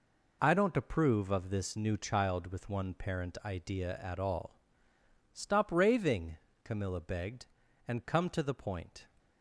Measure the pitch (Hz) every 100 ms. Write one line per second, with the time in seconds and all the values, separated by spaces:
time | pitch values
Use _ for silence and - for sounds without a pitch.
0 | _ _ _ _ 139 180 202 143 - -
1 | 156 110 95 98 92 98 - 110 107 104
2 | - 107 98 90 90 92 - 101 95 92
3 | - 92 90 - 107 95 - 95 90 -
4 | 95 90 98 85 - _ _ _ _ _
5 | _ _ _ - - 202 208 170 202 247
6 | 170 104 82 78 _ _ - 107 98 90
7 | 82 90 95 123 - _ _ _ - 120
8 | - 160 175 - 143 135 - 90 87 -
9 | - _ _ _